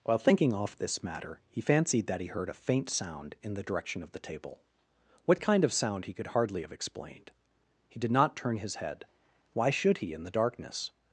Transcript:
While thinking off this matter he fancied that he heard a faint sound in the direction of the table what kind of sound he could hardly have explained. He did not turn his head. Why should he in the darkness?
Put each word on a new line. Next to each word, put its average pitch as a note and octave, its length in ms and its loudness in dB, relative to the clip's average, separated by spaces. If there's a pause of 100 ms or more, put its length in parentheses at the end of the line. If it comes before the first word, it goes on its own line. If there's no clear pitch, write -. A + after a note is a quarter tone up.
While A2+ 140 2
thinking D3 360 6
off G2+ 220 -2
this - 280 -4
matter D#2+ 460 -10
he - 120 -6
fancied A#2+ 480 2
that F#2 140 -4
he F2+ 60 -6
heard F2 220 -4
a D2 40 -10
faint - 360 -2
sound D2+ 540 -8
in G#2+ 100 -6
the G2 100 -6
direction F2+ 380 -6
of D#2 120 -14
the F#2+ 60 -10
table C#2+ 400 -12 (720)
what F3+ 100 6
kind G3+ 240 4
of B2+ 80 2
sound G#2 340 -2
he G2 80 -10
could - 120 -8
hardly G#2 380 0
have D#2 80 -12
explained. - 580 -12 (580)
He - 120 -14
did A2+ 120 0
not C3+ 240 4
turn A#2 220 -2
his G2+ 200 -6
head. - 280 -8 (480)
Why A#2 160 2
should G3 300 2
he F2 120 -4
in D#2+ 120 -8
the F2+ 80 -10
darkness? - 580 -2 (240)